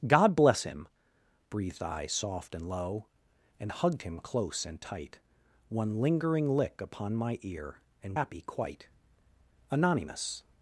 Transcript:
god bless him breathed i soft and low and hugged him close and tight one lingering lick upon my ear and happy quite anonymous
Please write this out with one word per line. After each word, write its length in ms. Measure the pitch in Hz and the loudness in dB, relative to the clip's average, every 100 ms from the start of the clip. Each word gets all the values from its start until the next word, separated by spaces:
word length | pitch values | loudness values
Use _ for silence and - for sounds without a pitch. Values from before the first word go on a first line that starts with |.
| 120 | 8
god 280 | 147 208 | 8 8
bless 280 | 160 147 113 | 8 8 8
him 240 | 80 71 78 _ _ _ _ _ _ | -2 -10 -14 _ _ _ _ _ _
breathed 340 | 104 92 - | -4 -4 -4
i 240 | 87 78 76 | -6 -4 -4
soft 480 | - 104 92 - | -4 -4 -6 -6
and 140 | 85 85 | -8 -6
low 380 | 92 90 104 - _ _ _ _ _ | -4 -4 -6 -8 _ _ _ _ _
and 100 | 104 | -8
hugged 340 | - 175 160 | 0 0 0
him 180 | 87 82 | -6 -10
close 440 | - 123 90 - | -4 -2 -2 -6
and 160 | 80 85 | -8 -10
tight 380 | - 92 71 - _ _ _ _ _ | -10 -10 -10 -16 _ _ _ _ _
one 320 | 113 107 107 | -2 0 0
lingering 500 | 139 165 160 160 147 | 2 2 2 0 2
lick 300 | 139 117 - | 0 0 -4
upon 380 | 98 - 101 113 | -12 -6 -4 -2
my 200 | 117 120 | -2 -4
ear 400 | 98 82 73 - _ _ | -6 -8 -10 -14 _ _
and 160 | 98 98 | -6 -4
happy 220 | 139 85 | -4 -6
quite 480 | - - 82 71 - _ _ _ _ _ _ _ _ | -10 -6 -6 -8 -20 _ _ _ _ _ _ _ _
anonymous 720 | 139 180 147 76 - - - _ _ | 2 4 2 -2 -8 -8 -10 _ _